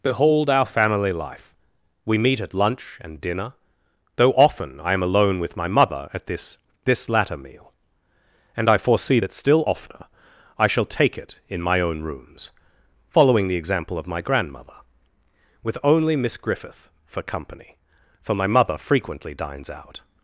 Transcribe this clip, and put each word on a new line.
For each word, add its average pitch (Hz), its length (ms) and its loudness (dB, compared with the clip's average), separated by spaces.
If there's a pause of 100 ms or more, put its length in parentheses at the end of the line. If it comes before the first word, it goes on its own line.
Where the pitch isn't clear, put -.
Behold 147 460 2
our 135 160 4
family 104 480 2
life! 76 420 -10 (520)
We 110 100 2
meet 117 240 0
at 95 140 -10
lunch 104 460 -2
and 80 200 -14
dinner, 90 320 -6 (640)
though 127 160 4
often 92 520 2
I 87 100 0
am 95 100 0
alone 95 360 2
with 85 160 -6
my 87 120 -4
mother 87 440 0
at - 140 -10
this - 320 -10 (280)
this 123 260 -2
latter 104 260 0
meal, 67 380 -20 (840)
and 113 140 0
I 107 80 6
foresee 120 420 2
that 101 160 0
still 151 320 2
oftener - 420 -6 (520)
I 110 80 4
shall 107 180 0
take - 320 0
it - 200 -16 (100)
in 90 140 -6
my 90 180 0
own 85 220 -2
rooms 73 500 -12 (560)
(following 123 400 4
the 92 80 0
example 87 420 -4
of 80 80 -8
my 87 140 -6
grandmother) 85 540 -4 (920)
with 113 180 -4
only 156 360 2
Miss 120 180 -2
Griffith - 540 -8 (160)
for - 180 -10
company, - 540 -12 (440)
for 110 140 -4
my 98 120 -2
mother 107 300 2
frequently 80 560 -4
dines 71 360 -10
out. 73 320 -16 (240)